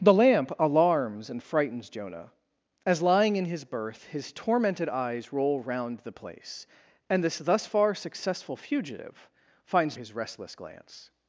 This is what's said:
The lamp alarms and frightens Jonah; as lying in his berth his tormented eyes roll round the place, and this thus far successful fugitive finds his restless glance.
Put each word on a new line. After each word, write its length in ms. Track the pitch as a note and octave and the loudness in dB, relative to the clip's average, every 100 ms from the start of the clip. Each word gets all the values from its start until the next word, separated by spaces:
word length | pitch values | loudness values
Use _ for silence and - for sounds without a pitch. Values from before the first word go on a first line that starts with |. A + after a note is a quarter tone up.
The 100 | F#3+ | 8
lamp 360 | G3 B3+ G#3 C3+ - | 8 6 6 0 0
alarms 720 | D#3 D3 F3 D#3+ A#2+ G#2 A2 | 2 6 4 4 0 -6 -10
and 140 | A#2+ | -10
frightens 440 | - D#3+ D3 A#2+ G#2+ | -2 0 0 -6 -10
Jonah; 440 | G#2+ G2 E2+ - _ _ _ _ _ - | -10 -10 -10 -14 _ _ _ _ _ 0
as 160 | E3 | 2
lying 320 | F3 F#3+ G#3+ | 4 4 4
in 100 | G3+ | 0
his 200 | F3 E3+ | -2 -6
berth 420 | - A#2+ A2 A2 - | -6 -6 -6 -10 -10
his 240 | D3+ - | -10 -8
tormented 580 | - - A#3+ G#3+ F3 D#3+ | -8 0 2 2 0 -2
eyes 420 | B2 B2 A#2+ A#2 | -2 -2 -4 -4
roll 300 | C#3 C#3 C#3+ | 0 0 0
round 380 | A#2+ B2+ A#2+ A#2 | -2 -4 -4 -8
the 120 | A2+ | -12
place, 540 | - F#2+ E2 - - - _ _ _ _ | -12 -14 -14 -16 -18 -18 _ _ _ _
and 160 | F#3 | 0
this 140 | E3 - | 0 -2
thus 300 | D#3 G#3+ - | 0 0 2
far 260 | G#3 G#3 | 2 2
successful 640 | G3 E3 - F#3+ F3+ - | 0 -8 -6 -6 -6 -8
fugitive 720 | F3 - C#4+ E3+ G#2 - - - _ _ _ | -12 -4 -4 -4 -10 -14 -18 -20 _ _ _
finds 360 | _ F3+ D#3 B2 | _ 2 2 -4
his 180 | G#2+ | -10
restless 420 | G#2+ A2 - F#2 | -8 -8 -10 -16
glance. 560 | - E2+ - - - - _ | -14 -16 -16 -20 -20 -20 _